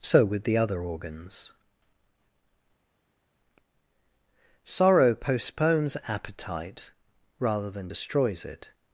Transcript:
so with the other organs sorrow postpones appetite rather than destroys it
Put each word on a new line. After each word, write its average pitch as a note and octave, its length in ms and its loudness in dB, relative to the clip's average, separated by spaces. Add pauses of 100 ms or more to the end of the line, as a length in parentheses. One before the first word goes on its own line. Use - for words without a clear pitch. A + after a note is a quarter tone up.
so C3 240 6
with G2+ 200 -4
the A2 120 2
other G#2 240 -2
organs E2 680 -8 (3000)
sorrow E3 520 6
postpones D3+ 840 0 (100)
appetite F#2+ 840 -8 (480)
rather G#2+ 320 0
than G2 180 -8
destroys A2+ 600 -2
it - 260 -14 (240)